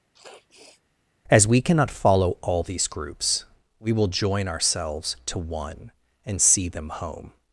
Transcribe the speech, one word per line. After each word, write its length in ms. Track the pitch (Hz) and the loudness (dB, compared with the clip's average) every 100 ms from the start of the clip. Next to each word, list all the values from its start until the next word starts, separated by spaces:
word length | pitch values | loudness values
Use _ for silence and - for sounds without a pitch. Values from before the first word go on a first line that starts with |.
| _ _ - - _ - - _ _ _ _ _ - | _ _ -20 -20 _ -20 -20 _ _ _ _ _ 4
As 160 | 117 | 6
we 160 | 104 123 | 6 4
cannot 300 | - 165 127 | 4 2 2
follow 460 | - 104 95 90 - | 2 4 6 2 -2
all 220 | - 87 | -2 -2
these 240 | 85 87 - | -2 -4 -6
groups, 600 | - 73 - - - - _ _ _ | -6 -10 -6 -4 -4 -8 _ _ _
we 100 | 110 | -2
will 160 | 110 104 | 2 0
join 400 | 92 104 101 95 | 0 -2 0 -4
ourselves 720 | 80 - 92 80 76 - - - | -2 -2 -2 -4 -6 -8 -8 -8
to 120 | 98 | -6
one 520 | 82 80 76 - 117 _ _ _ - | -6 -6 -8 -12 -18 _ _ _ -8
and 140 | 92 | 0
see 260 | - - 87 | 2 2 0
them 220 | 82 78 | -6 -10
home. 440 | - 85 - - _ _ | -10 -10 -10 -16 _ _